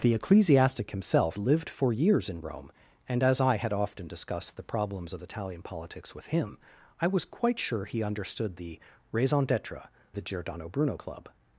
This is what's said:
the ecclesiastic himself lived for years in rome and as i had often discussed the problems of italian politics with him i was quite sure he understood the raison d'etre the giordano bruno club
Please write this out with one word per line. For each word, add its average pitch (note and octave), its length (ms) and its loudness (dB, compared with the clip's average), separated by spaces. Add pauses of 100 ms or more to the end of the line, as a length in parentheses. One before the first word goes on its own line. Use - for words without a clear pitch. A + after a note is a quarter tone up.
the A#2 140 4
ecclesiastic C3 720 6
himself G2 480 2
lived C#3 320 0
for C3 200 0
years C3 380 2
in E2+ 140 -6
rome C#2+ 280 -10 (380)
and B2 140 0
as C3 180 4
i C3 160 4
had G#2 160 -2
often G2+ 360 -2
discussed - 500 -4
the - 40 -12
problems G2 520 -4
of E2 80 -10
italian F#2 400 -8
politics - 520 -8
with - 120 -14
him B2 320 -2 (420)
i E3 60 0
was F#3 180 0
quite A#3+ 340 -2
sure G#2 280 -4
he A2 160 -4
understood G#2 540 -2
the E2+ 220 -10 (320)
raison C3+ 360 2
d'etre - 420 -2 (240)
the G#2 100 -6
giordano E2+ 460 -8
bruno B2 280 -2
club - 360 -12 (300)